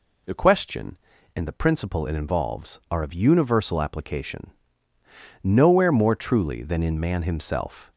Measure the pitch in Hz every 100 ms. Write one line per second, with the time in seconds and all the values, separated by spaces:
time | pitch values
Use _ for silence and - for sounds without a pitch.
0 | _ _ - 92 185 202 - - 50 -
1 | _ _ _ - 80 - 160 160 101 85
2 | 69 78 76 87 62 55 - - _ 85
3 | 76 87 117 175 131 117 - 82 73 80
4 | - 73 - - - _ _ _ _ _
5 | _ - - _ 95 110 160 180 180 131
6 | 107 110 - 120 78 58 67 82 82 80
7 | 85 90 85 80 - 69 50 - -